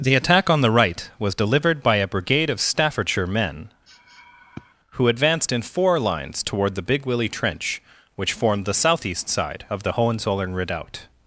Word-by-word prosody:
The 135 Hz, -1 st, +4 dB
attack 175 Hz, +7 st, +4 dB
on 160 Hz, -3 st, +4 dB
the 115 Hz, -3 st, +4 dB
right 115 Hz, -7 st, +2 dB
was 100 Hz, -3 st, -2 dB
delivered 145 Hz, +7 st, +1 dB
by 115 Hz, -4 st, +4 dB
a 100 Hz, -1 st, +1 dB
brigade 130 Hz, -, +1 dB
of -, -, -2 dB
Staffordshire 145 Hz, -, +1 dB
men, 95 Hz, -4 st, -3 dB, 1.3 s
who 125 Hz, -2 st, +2 dB
advanced 150 Hz, +7 st, +2 dB
in 120 Hz, -2 st, -1 dB
four 180 Hz, -, +1 dB
lines 80 Hz, -, -3 dB
toward 100 Hz, -2 st, -2 dB
the 100 Hz, -, -5 dB
Big 135 Hz, +9 st, -1 dB
Willie 120 Hz, -4 st, -1 dB
trench -, -, -3 dB, 0.3 s
which -, -, -1 dB
formed 105 Hz, -4 st, -1 dB
the 100 Hz, -, -2 dB
southeast 155 Hz, -, +1 dB
side -, -, -3 dB
of 100 Hz, -1 st, -6 dB
the 95 Hz, -, -1 dB
Hohenzollern 105 Hz, -4 st, -1 dB
redoubt. 90 Hz, -1 st, -6 dB
115 Hz, 170 wpm, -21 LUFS, 100-140 Hz, 1.3 s, The